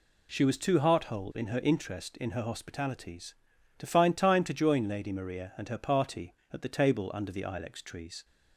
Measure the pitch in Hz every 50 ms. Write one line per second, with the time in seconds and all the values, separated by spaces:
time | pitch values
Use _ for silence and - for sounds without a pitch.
0 | _ _ _ _ _ _ - - 147 135 131 - - - 180 147 135 160 170 160
1 | - - 120 101 95 - - - 117 104 120 127 - 147 165 151 - - 92 90
2 | - - - - 131 117 - 123 107 117 113 - - - - - 143 135 123 -
3 | - - 85 87 - - - _ _ _ _ _ _ _ _ _ - - - 170
4 | 170 175 170 - 190 190 185 185 175 - 143 - 156 156 147 131 110 101 101 104
5 | 101 104 95 95 92 92 90 90 92 95 - - 104 - 117 104 - - 143 135
6 | 135 - - - 87 - _ _ _ _ - - - 127 - - 143 139 131 107
7 | 95 95 - 104 104 95 92 98 95 95 95 87 82 - - - - - - 87
8 | 82 87 - - - _ _ _ _ _ _